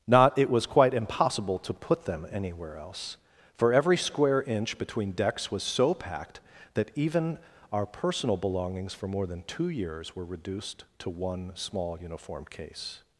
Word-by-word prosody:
Not 125 +4 +9
it 135 0 +5
was 115 -3 +4
quite 130 0 +7
impossible 105 -4 +1
to - - -5
put 165 0 -1
them - - -5
anywhere 85 -7 -7
else, 75 - -9 0.4
for 120 +1 +5
every 175 +7 +7
square 140 -4 +3
inch 110 -2 -2
between 110 -3 -4
decks 90 - -1
was - - -3
so - - +4
packed - - -10 0.3
that 110 0 -1
even 160 +2 0 0.3
our 105 -1 0
personal 175 - -1
belongings 95 0 -3
for 100 - -7
more 100 0 -2
than 90 0 -10
two 170 - -3
years 90 - -6
were 90 -1 -8
reduced 95 +3 -8
to - - -6
one 90 +1 -6
small 90 -2 -5
uniform 85 -1 -11
case. - - -10
100 Hz, 165 wpm, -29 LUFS, 90-130 Hz, 0.4 s, Not